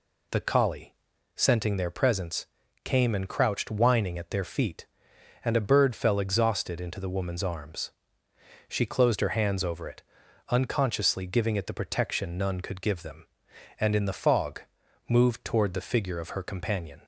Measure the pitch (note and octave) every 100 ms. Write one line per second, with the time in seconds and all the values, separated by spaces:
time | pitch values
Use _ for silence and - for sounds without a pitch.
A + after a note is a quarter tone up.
0 | _ _ _ G#2+ - B2+ G#2+ D2+ - _
1 | _ _ _ - - A#2 G#2+ G2 F2 -
2 | C3 F#2 E2+ - - _ _ _ - C3
3 | B2 G2+ F#2+ - B2 G2+ - G#2+ A#2+ A#2+
4 | F#2+ F2 - G2+ F#2 - A2+ - - _
5 | _ _ - - A#2+ A2+ G2+ C#3+ C#3 A2
6 | A#2 G2+ G2 G2 A2+ G#2+ - E2+ F2 F#2
7 | F#2 F#2 F2+ E2+ F#2 E2 D2 - - _
8 | _ _ _ _ - - _ - A#2 -
9 | B2 A2 G2 A#2 G#2 F#2+ F2+ E2 D#2 -
10 | _ _ - _ - B2 C3 - C3 -
11 | G2+ - F#2 A#2+ A2 G#2 - F#2+ G2 -
12 | A2+ - F2+ F2 G2 F#2 - F#2+ G#2+ F#2
13 | - E2 - _ _ - - - A2 G#2
14 | G2 - D3+ A#2+ D2+ - - _ _ _
15 | - A#2+ B2 A2+ - A2+ G2+ F2+ - A#2
16 | F#2 E2+ D#2+ F#2+ - F#2+ - G2 D#2+ C#2